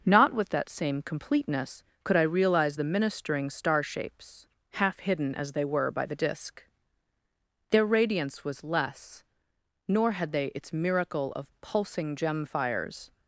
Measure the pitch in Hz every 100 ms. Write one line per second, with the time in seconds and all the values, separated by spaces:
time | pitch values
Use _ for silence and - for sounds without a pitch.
0 | - 202 254 233 196 151 - - 151 139
1 | - 151 - 294 285 139 131 - _ _
2 | - 175 160 180 185 170 151 143 147 190
3 | 214 - - 147 139 - 170 151 147 -
4 | - _ - - - _ _ - 196 -
5 | 196 170 139 135 143 143 143 147 135 127
6 | 147 147 151 156 - - _ _ _ _
7 | _ _ _ _ _ _ _ 220 214 220
8 | 226 190 139 - 147 135 151 165 139 -
9 | - - _ _ _ _ _ _ - 208
10 | 226 185 160 151 139 143 - 160 175 185
11 | 175 151 135 - 139 _ - 214 208 -
12 | 151 143 160 156 147 151 127 104 80 -
13 | - _